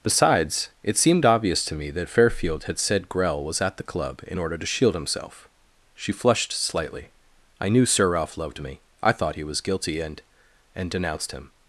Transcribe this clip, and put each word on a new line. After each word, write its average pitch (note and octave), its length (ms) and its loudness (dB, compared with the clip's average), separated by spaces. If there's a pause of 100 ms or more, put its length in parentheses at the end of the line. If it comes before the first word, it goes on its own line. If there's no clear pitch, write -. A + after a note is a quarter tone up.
Besides, G#2+ 640 2 (120)
it G#2+ 160 -2
seemed E3 280 4
obvious A2 400 4
to E2 100 -6
me D2 160 -6
that E2+ 180 -6
Fairfield F2+ 540 2
had - 160 -6
said G2 300 0
Grell E2+ 340 0
was D2+ 180 -4
at F#2+ 160 -2
the - 60 -10
club C#2 440 -6
in F#2 120 -6
order E2 200 -4
to F#2 80 -8
shield A2 300 2
himself." - 540 -8 (440)
She - 200 -6
flushed - 400 0
slightly. - 560 -6 (500)
"I - 80 -2
knew A#2+ 180 6
Sir F#2+ 260 4
Ralph E2 260 -2
loved D2+ 240 -8
me. C2+ 180 -10 (240)
I A2 80 6
thought D#2+ 240 0
he D#2 80 -6
was D2+ 180 -6
guilty F#2 380 -2
and D#2 220 -6 (540)
and F2 160 -4
denounced F2 420 -4
him. C2+ 180 -14 (160)